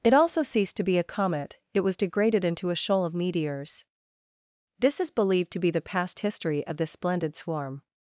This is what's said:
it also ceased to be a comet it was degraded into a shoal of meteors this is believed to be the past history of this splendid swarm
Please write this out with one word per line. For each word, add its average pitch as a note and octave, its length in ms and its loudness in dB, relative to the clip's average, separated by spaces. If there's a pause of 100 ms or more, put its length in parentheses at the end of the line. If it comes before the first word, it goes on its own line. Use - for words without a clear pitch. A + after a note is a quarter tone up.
it A#3 100 6
also E4 280 4
ceased G#3+ 360 0
to G#3+ 60 -2
be F3+ 140 2
a F3 60 2
comet F3 540 -4 (160)
it G3+ 80 2
was F#3+ 140 0
degraded G#3 480 2
into F3 280 0
a F3 40 0
shoal F#3+ 300 0
of D#3+ 80 -4
meteors D#3+ 720 -4 (920)
this C#4 200 2
is F4 120 -2
believed F#3+ 400 2
to - 80 -4
be F3 100 2
the E3 100 0
past - 420 -4
history D#3 440 -2
of D3+ 120 -6
this D#3+ 140 -2
splendid F3 460 -2
swarm C#3 480 -6 (200)